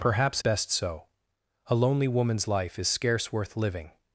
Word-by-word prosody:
"Perhaps 125 +3 +2
best 110 -6 +1
so. - - -2 0.6
A 120 - +2
lonely 135 +3 +3
woman's 120 -4 0
life 95 -4 -2
is 90 -2 0
scarce 115 -5 +1
worth 105 -4 -5
living. 90 -7 -4
110 Hz, 160 wpm, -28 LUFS, 95-125 Hz, 0.6 s, lonely